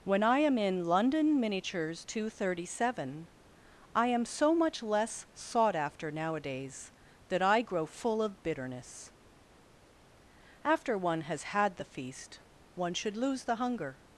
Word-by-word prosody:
When 195 +1 +3
I 245 +5 +6
am 295 -4 +5
in 185 -4 +1
London 275 - +4
MINIATURES 185 -7 -2
two 220 - -4
hundred 220 0 -5
thirty 180 +2 -2
seven 160 - -5 0.6
I 230 +2 +4
am 240 -1 +2
so 300 +7 +3
much 325 -4 +2
less 215 0 -1
sought 225 -5 +2
after 150 +1 -3
nowadays 145 -4 -6 0.4
that 185 0 0
I 210 +4 +7
grow 180 -9 -2
full 220 +7 -1
of 205 -3 -4
bitterness. 130 -6 -7 1.5
After 295 -6 +2
one 170 -3 0
has 160 -3 -6
had 205 -1 +1
the - - -9
feast 130 -3 -12 0.3
one 180 0 -3
should 215 +1 -2
lose 260 +2 -1
the 235 -1 -1
hunger. 235 - -4
200 Hz, 150 wpm, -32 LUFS, 160-235 Hz, 1.5 s, I